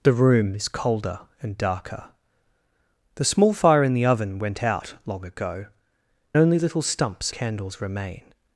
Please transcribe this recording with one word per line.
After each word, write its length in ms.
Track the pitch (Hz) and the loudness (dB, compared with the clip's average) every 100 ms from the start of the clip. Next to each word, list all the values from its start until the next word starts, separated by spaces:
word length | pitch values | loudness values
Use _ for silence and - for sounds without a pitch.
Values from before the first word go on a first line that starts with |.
The 100 | 143 | 2
room 420 | 120 131 120 104 | 4 6 6 2
is 120 | 98 - | -4 -8
colder 520 | - 123 110 104 90 - _ | -4 -4 -2 -4 -10 -16 _
and 140 | 110 | -10
darker, 500 | 98 98 92 - - - _ _ _ _ _ _ _ _ _ _ | -4 -2 -4 -8 -14 -16 _ _ _ _ _ _ _ _ _ _
the 100 | - | -4
small 280 | 139 - 208 | -2 4 4
fire 300 | 208 170 151 | 6 4 6
in 100 | 135 | 4
the 120 | 127 | 2
oven 340 | 123 117 101 95 | 2 2 -2 -4
went 240 | 104 98 | -6 -2
out 320 | 120 98 - - | -2 -2 -6 -14
long 180 | - 95 | -10 -10
ago, 440 | 92 - 95 90 104 _ _ _ _ _ _ 151 | -10 -8 -6 -6 -14 _ _ _ _ _ _ 4
only 220 | 165 170 | 4 4
little 240 | 165 165 | 0 -2
stumps 500 | - - 123 92 - | -4 -2 -4 -4 -10
candles 480 | - 117 107 95 - | -6 -6 -6 -8 -8
remain. 520 | 98 98 98 - _ _ _ | -8 -6 -8 -12 _ _ _